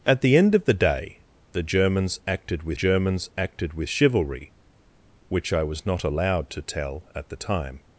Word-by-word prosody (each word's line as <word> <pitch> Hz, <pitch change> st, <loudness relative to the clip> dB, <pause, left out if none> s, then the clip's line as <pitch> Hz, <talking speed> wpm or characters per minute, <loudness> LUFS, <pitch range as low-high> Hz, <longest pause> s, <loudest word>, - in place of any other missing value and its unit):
At 135 Hz, 0 st, +5 dB
the 130 Hz, +1 st, +6 dB
end 205 Hz, +7 st, +7 dB
of 210 Hz, -, +3 dB
the -, -, +5 dB
day 95 Hz, -, 0 dB, 0.3 s
the 85 Hz, -, -2 dB
Germans 95 Hz, +1 st, +1 dB
acted 90 Hz, -4 st, -4 dB
with 80 Hz, 0 st, -6 dB
Germans 95 Hz, 0 st, +1 dB
acted 90 Hz, -4 st, -4 dB
with 80 Hz, 0 st, -5 dB
chivalry, 125 Hz, -, +1 dB, 0.7 s
which -, -, -3 dB
I 80 Hz, -1 st, +1 dB
was 75 Hz, +3 st, -6 dB
not 90 Hz, -2 st, -2 dB
allowed 90 Hz, +3 st, -1 dB
to -, -, -8 dB
tell 70 Hz, 0 st, -7 dB
at -, -, -10 dB
the -, -, -10 dB
time. 65 Hz, 0 st, -5 dB
95 Hz, 180 wpm, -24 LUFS, 80-95 Hz, 0.7 s, end